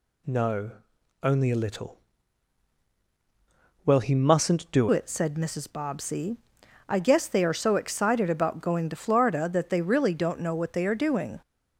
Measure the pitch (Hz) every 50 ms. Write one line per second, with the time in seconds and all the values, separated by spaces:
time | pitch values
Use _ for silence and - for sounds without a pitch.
0 | _ _ _ _ _ 143 127 123 117 113 110 101 104 113 - - _ _ _ _
1 | _ _ _ _ - 135 139 135 135 123 120 117 113 104 - - 113 - - _
2 | _ _ _ _ _ _ _ _ _ _ _ _ _ _ _ _ _ _ _ _
3 | _ _ _ _ _ _ _ _ _ _ _ _ _ _ _ _ _ 147 139 135
4 | 107 123 139 131 131 143 165 151 - - 175 160 - _ - 135 117 104 220 -
5 | - - - - 170 156 147 156 160 156 - 151 143 - - 156 147 143 139 156
6 | - - 151 151 147 190 233 - _ _ _ _ - _ - - _ - 208 190
7 | 175 247 269 330 - - - 196 180 165 160 - - 220 208 - - - - -
8 | 208 208 240 233 202 170 165 156 160 160 - 170 - 175 170 170 165 156 160 -
9 | - - 220 233 254 240 165 147 156 170 175 180 165 - 190 175 170 170 233 294
10 | 285 202 170 151 170 165 175 - 170 165 165 160 170 165 - 175 175 196 226 214
11 | 294 311 277 196 139 110 - - _ _ _ _ _ _ _